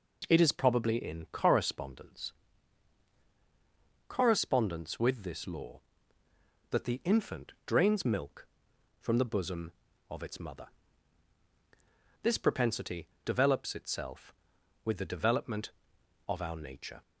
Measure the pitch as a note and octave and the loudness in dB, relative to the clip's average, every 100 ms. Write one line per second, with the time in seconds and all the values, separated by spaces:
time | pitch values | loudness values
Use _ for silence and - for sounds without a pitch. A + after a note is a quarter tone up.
0 | _ _ - E3 E3 - C3 A#2+ A2+ A#2 | _ _ 4 6 6 4 2 4 0 -2
1 | - E2 E2 - F#3 B2 - - C2+ - | -4 -6 -8 0 4 4 2 -6 -10 -12
2 | - - - _ _ _ _ _ _ _ | -18 -14 -14 _ _ _ _ _ _ _
3 | _ _ _ _ _ _ _ _ _ _ | _ _ _ _ _ _ _ _ _ _
4 | _ - B3 A3 - C3 G#2+ E2+ D#2+ - | _ 2 4 4 2 2 2 -2 -6 0
5 | A#2+ B2+ F#2+ D#2+ - D#2+ B1 B1 _ _ | 0 0 -6 -6 -6 -6 -8 -12 _ _
6 | _ _ _ _ _ _ _ A#2+ - B2 | _ _ _ _ _ _ _ -2 0 -4
7 | E3+ G#3+ - D2 - - - A#2 G3 G#3 | 2 2 2 -10 -10 -18 0 2 4 2
8 | B2 G2+ D2 - - _ _ _ _ _ | 0 0 -2 -14 -20 _ _ _ _ _
9 | - A#2+ B2+ G#2 F2 F2 E2+ _ _ _ | -2 0 2 -2 -2 -6 -8 _ _ _
10 | _ E2+ E2 - E2 - - _ _ _ | _ -10 -8 -8 -10 -10 -16 _ _ _
11 | _ _ _ _ _ _ _ _ _ _ | _ _ _ _ _ _ _ _ _ _
12 | _ _ A#3 A3+ D3+ - B2 - G2 F2 | _ _ -2 2 0 2 0 0 -6 -6
13 | - _ - G2+ C#3 C3+ - - - - | -8 _ -2 2 2 2 -2 -10 -6 -6
14 | C2+ C2 - _ _ _ _ _ - F#2+ | -6 -10 -18 _ _ _ _ _ -4 -2
15 | F#2 F2 A2 A#2+ - G#2+ - _ _ _ | -4 0 2 0 -2 -6 -6 _ _ _
16 | _ _ - F#2 E2 E2 C#2+ C2 - - | _ _ -6 -4 -4 -4 -8 -12 -14 -16
17 | _ _ | _ _